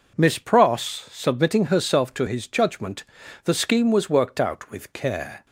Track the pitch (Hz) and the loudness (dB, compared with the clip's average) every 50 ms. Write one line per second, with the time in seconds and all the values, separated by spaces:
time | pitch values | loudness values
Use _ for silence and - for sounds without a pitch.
0 | _ _ _ - 160 160 - - _ - - 240 214 135 117 117 - - - - | _ _ _ 2 2 2 2 0 _ 2 6 6 6 6 4 -4 -6 -10 -12 -14
1 | - - - - - 147 127 123 160 160 - 220 196 143 190 175 - - - 143 | -16 -18 -18 -4 -2 -2 0 0 0 2 2 0 2 2 0 0 0 2 0 0
2 | 127 127 _ - 131 104 123 120 - - - - 233 202 - - 104 95 101 - | 0 0 _ -4 -4 -4 -4 -8 -8 -6 -2 0 0 0 -2 -8 -10 -10 -10 -12
3 | - _ _ - - - - - _ - 165 - - - 226 233 240 233 220 202 | -16 _ _ -20 -20 -20 -20 -6 _ -2 -2 -2 0 0 2 2 2 2 2 0
4 | 180 - 151 139 123 - _ - 127 92 76 - - _ - 98 - - _ - | 0 2 2 2 2 2 _ -2 -2 -2 -2 -8 -12 _ -14 -14 -14 -14 _ -6
5 | - 135 101 80 69 - - - _ _ | -4 -4 -4 -4 -8 -10 -14 -18 _ _